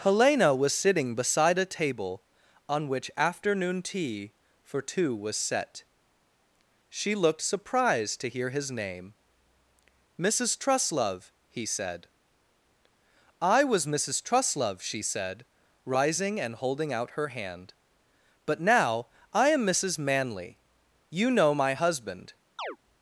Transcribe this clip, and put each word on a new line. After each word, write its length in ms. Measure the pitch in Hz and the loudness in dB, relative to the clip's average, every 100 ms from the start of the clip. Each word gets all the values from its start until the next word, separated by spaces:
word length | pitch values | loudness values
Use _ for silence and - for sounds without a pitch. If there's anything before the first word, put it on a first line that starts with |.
Helena 540 | 196 208 262 294 165 | 4 6 6 6 4
was 180 | 131 139 | 4 2
sitting 400 | - 190 180 127 | 2 2 2 0
beside 460 | 117 123 - 160 180 | -2 0 4 4 4
a 60 | |
table 580 | 185 - 151 117 92 95 _ _ _ _ - | 0 -2 -4 -2 -6 -8 _ _ _ _ -4
on 200 | 147 151 | -4 -2
which 240 | 131 - - | -4 -4 0
afternoon 680 | 160 175 208 202 180 185 | 0 0 -2 0 0 -2
tea 500 | 175 196 147 104 101 _ _ _ | -6 -6 -4 -6 -10 _ _ _
for 180 | _ 139 | _ -8
two 340 | - - 160 | -4 0 0
was 220 | 110 107 104 | 0 -4 -4
set. 460 | - 113 - - _ _ _ _ _ _ _ _ _ _ _ | -2 -2 -4 -14 _ _ _ _ _ _ _ _ _ _ _
She 240 | - 202 | -6 -2
looked 300 | 208 165 156 | 2 2 2
surprised 760 | - 190 - 254 247 135 104 - | -4 -4 -2 0 2 2 -2 -4
to 80 | 127 | -6
hear 200 | 123 127 | -4 -4
his 220 | 139 139 | -4 -6
name. 420 | 120 98 90 92 _ _ _ _ _ _ _ _ _ _ - | -6 -6 -8 -14 _ _ _ _ _ _ _ _ _ _ -2
"Missus 400 | 185 - - - | 0 0 -2 0
Truslove?" 720 | - 262 - 151 107 92 - _ _ | 0 2 2 0 0 -2 -10 _ _
he 200 | 127 110 | -8 -6
said. 420 | - 92 87 - _ _ _ _ _ _ _ _ _ _ _ _ _ | -4 -6 -8 -14 _ _ _ _ _ _ _ _ _ _ _ _ _
"I 240 | 175 233 | 4 4
was 220 | 285 202 | 4 2
Missus 380 | 147 147 - 131 | 0 -2 -2 -4
Truslove," 580 | - 247 254 151 113 95 | 0 2 2 0 -2 -4
she 220 | - 110 | -8 -6
said, 420 | - 107 95 101 - _ _ _ | -4 -4 -6 -8 -16 _ _ _
rising 540 | - 131 147 165 196 208 | -2 2 2 0 -4 -4
and 160 | 120 | -6
holding 360 | 113 131 139 156 | -4 -4 -2 -2
out 200 | 117 123 | -4 -4
her 160 | - 147 | -6 -6
hand. 480 | 123 95 87 92 _ _ _ _ _ _ _ - | -6 -10 -10 -16 _ _ _ _ _ _ _ -4
"But 120 | 151 | 0
now 480 | 175 240 139 113 - _ _ | 4 4 4 0 -6 _ _
I 160 | 202 277 | 2 4
am 160 | 311 | 4
Missus 340 | 202 170 190 156 | 2 0 -2 -2
Manley. 600 | 139 135 131 98 87 - _ _ _ _ _ | 0 0 0 -6 -10 -16 _ _ _ _ _
You 180 | 160 240 | -2 2
know 240 | 240 156 | 4 4
my 220 | 147 135 | 4 0
husband. 640 | 131 170 151 104 92 98 - _ - - - _ _ | 2 0 0 -8 -12 -16 -20 _ -12 -12 -12 _ _